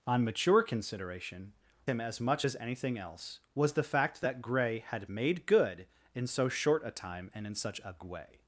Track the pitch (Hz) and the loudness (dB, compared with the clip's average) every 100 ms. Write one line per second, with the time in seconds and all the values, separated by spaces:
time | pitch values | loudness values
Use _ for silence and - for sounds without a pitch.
0 | - 123 113 110 175 208 220 117 101 104 | 2 2 2 2 6 6 4 -4 -4 -8
1 | 90 90 - 92 98 - _ _ - 117 | -8 -8 -10 -10 -14 -18 _ _ -4 -2
2 | 113 - 120 143 139 - 117 123 135 117 | -4 -2 0 2 2 -2 -6 -2 -2 -2
3 | 90 80 - - _ 135 147 151 143 143 | -6 -10 -12 -14 _ 0 2 2 2 2
4 | 143 - 131 127 113 127 117 113 - 113 | 2 0 -4 -2 0 2 2 0 -4 -6
5 | 101 104 139 180 - 214 117 87 90 _ | -6 0 0 0 4 6 6 -2 -16 _
6 | _ 123 123 - 127 - 151 156 117 - | _ -6 -2 2 0 2 4 4 0 -8
7 | 92 87 92 110 104 101 107 101 98 90 | -8 -8 -10 -8 -8 -4 -6 -6 -10 -12
8 | 92 87 67 - | -10 -10 -10 -20